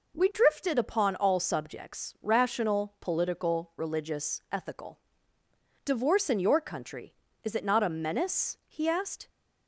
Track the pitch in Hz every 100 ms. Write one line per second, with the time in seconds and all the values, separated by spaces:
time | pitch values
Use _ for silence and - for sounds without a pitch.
0 | _ - 381 - 523 - 370 254 - 226
1 | 202 190 196 185 - 160 151 - - -
2 | - - - 226 247 - 214 208 208 _
3 | - 165 175 175 170 165 175 - 160 156
4 | 151 147 - - _ 190 - - - -
5 | _ _ _ _ _ _ _ _ - 247
6 | 262 392 - 214 185 302 - 139 120 131
7 | 90 _ _ _ 220 208 196 202 196 160
8 | 156 196 370 - - - _ - 311 339
9 | 392 - - _ _ _